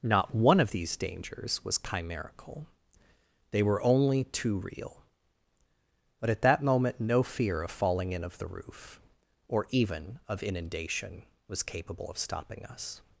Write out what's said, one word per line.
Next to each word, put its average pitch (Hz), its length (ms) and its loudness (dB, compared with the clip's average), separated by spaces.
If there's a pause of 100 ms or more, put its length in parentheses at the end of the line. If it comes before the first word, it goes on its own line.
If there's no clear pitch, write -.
Not 101 300 2
one 123 260 8
of 117 120 4
these 85 260 -4
dangers - 640 -6
was - 140 0
chimerical. 85 880 -8 (840)
They 104 100 2
were 104 200 4
only 135 420 4
too 110 340 -2
real. - 460 -10 (1160)
But 113 100 0
at 110 120 0
that 139 220 6
moment 127 360 2
no 120 240 4
fear 95 380 -2
of 85 100 -6
falling 92 400 0
in 87 120 -4
of 90 140 -8
the 92 100 -8
roof, - 520 -14 (480)
or 107 220 0
even 98 580 0
of 101 140 -4
inundation 85 840 -6 (240)
was 95 160 -2
capable - 460 -8
of - 80 -10
stopping - 480 -8
us. - 360 -12 (180)